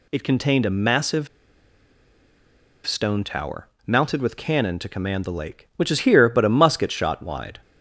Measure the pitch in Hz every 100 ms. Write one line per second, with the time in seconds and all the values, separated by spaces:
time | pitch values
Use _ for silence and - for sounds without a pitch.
0 | _ 143 - 131 143 135 110 98 107 127
1 | 151 156 147 _ _ _ _ _ _ _
2 | _ _ _ _ _ _ _ _ - -
3 | 107 104 98 71 73 - - _ - 123
4 | 151 151 123 - - 156 104 85 - 92
5 | 95 98 92 85 76 - _ - 170 147
6 | - 175 117 117 107 123 160 - 101 -
7 | 82 78 80 69 57 113 _ _